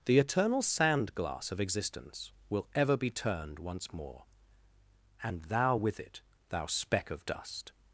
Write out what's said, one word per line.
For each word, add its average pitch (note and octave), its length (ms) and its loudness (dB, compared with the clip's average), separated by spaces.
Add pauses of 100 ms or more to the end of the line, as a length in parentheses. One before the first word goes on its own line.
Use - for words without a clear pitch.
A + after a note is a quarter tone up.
The B2+ 120 8
eternal G3+ 440 4
sand D3+ 520 2
glass C#2 380 -4
of F#2 80 -4
existence - 720 -4 (180)
will G#2 240 -2
ever C#3+ 240 4
be A#2+ 140 -2
turned D#2 480 -4
once F2+ 340 -8
more, C#2 320 -10 (960)
and F2+ 220 -4
thou A#2+ 320 4
with G#2+ 260 2
it, - 220 -14 (260)
thou E2 180 -2
speck - 440 -2
of - 160 -8
dust! - 460 -8 (220)